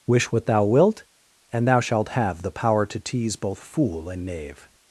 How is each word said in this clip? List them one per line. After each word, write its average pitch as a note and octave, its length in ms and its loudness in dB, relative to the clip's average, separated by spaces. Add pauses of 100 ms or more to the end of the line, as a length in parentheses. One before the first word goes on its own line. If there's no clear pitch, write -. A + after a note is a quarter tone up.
Wish A#2+ 240 2
what A#2 160 -2
thou G#2+ 180 2
wilt, D3+ 380 4 (480)
and A#2+ 160 0
thou B2+ 120 6
shalt A2+ 300 0
have F#2 320 -2
The F#2+ 80 -6
power G#2+ 380 0
to G#2+ 120 -10
tease A2+ 360 -4
both G2 240 -8
fool E2+ 500 -4
and F2+ 160 -8
knave. D#2 420 -10 (240)